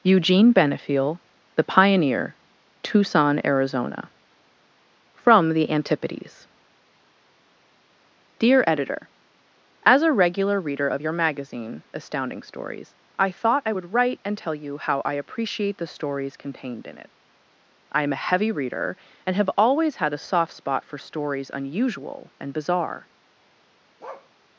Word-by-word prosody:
Eugene 190 +4 +7
Benefiel, 145 - +2 0.4
The 160 - +5
Pioneer, 190 -7 +4 0.5
Tucson, 150 -8 +3
Arizona. 135 -2 -1 1.0
From 195 -9 +6
the 160 -1 +1
Antipodes 150 -1 -4 1.9
Dear 255 +3 +6
Editor: 150 -4 -2 0.8
As 260 +3 +8
a 325 0 +4
regular 195 - +2
Reader 140 -5 -2
of 140 +1 -3
your 155 +1 -3
magazine, 140 - -4
Astounding - - -7
Stories, - - -12 0.2
I 195 -1 +2
thought 235 +8 +1
I 220 - +1
would 185 -1 -6
write 245 +1 +2
and 205 +1 -4
tell 160 -6 -6
you 145 -1 -9
how 140 -2 -2
I - - -1
appreciate 205 - -4
the 170 - -6
stories 140 -3 -6
contained 130 -4 -11
in - - -15
it. - - -19 0.8
I 150 - +1
am 145 - -1
a 135 - -5
heavy 210 +5 +1
Reader 140 - -5 0.3
and 185 +1 -2
have 205 -2 +2
always 275 +8 +3
had 150 -1 -1
a 145 - -4
soft 170 +1 -1
spot 135 -1 -4
for 145 - -13
stories 140 -2 -6
unusual 145 - -5
and 140 - -9
bizarre. 170 +4 -3
160 Hz, 130 wpm, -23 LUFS, 140-200 Hz, 1.9 s, As